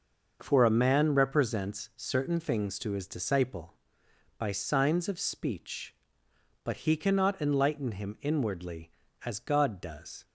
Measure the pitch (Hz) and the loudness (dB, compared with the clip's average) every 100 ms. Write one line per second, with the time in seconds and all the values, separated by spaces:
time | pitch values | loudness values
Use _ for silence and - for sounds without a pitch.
0 | _ _ _ _ - 139 120 110 127 139 | _ _ _ _ 2 6 6 6 4 4
1 | 156 139 131 151 117 113 98 - - - | 4 2 2 2 2 0 -4 -6 -14 -14
2 | - 131 135 170 160 113 101 - 110 101 | -4 -2 0 -2 0 -2 -2 -4 -4 -4
3 | 92 - - 139 131 92 82 _ _ _ | -6 -8 0 0 0 -2 -12 _ _ _
4 | _ _ _ _ 107 98 - 139 139 170 | _ _ _ _ -4 -4 0 2 2 2
5 | 170 180 - - 147 95 - - - _ | -2 -4 -6 -4 -6 -6 -8 -12 -12 _
6 | _ _ _ _ _ _ - 113 - 156 | _ _ _ _ _ _ -6 -2 0 2
7 | 202 196 190 196 147 139 139 147 131 98 | 2 2 2 2 0 4 2 0 -4 -4
8 | 101 107 143 156 113 90 87 82 80 _ | -6 -4 -2 0 0 -2 -6 -8 -10 _
9 | _ _ 127 104 - 147 139 95 87 76 | _ _ -8 -8 -2 2 2 -2 -10 -12
10 | - - - | -14 -18 -18